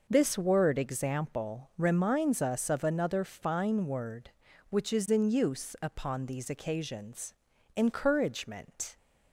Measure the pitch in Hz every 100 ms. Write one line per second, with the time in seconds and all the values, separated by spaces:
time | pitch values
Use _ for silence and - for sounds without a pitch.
0 | _ 247 285 - 180 190 180 131 127 131
1 | 139 143 156 120 107 113 135 - 175 175
2 | 190 285 311 233 135 127 - 147 156 165
3 | 170 190 190 - 160 170 208 220 165 131
4 | 117 113 - _ _ - _ 202 202 220
5 | 196 220 214 247 185 135 - - 156 -
6 | 143 131 131 127 123 143 - 160 151 113
7 | 104 - - _ _ _ _ - 226 -
8 | 277 294 190 117 - 101 - - - -
9 | _ _ _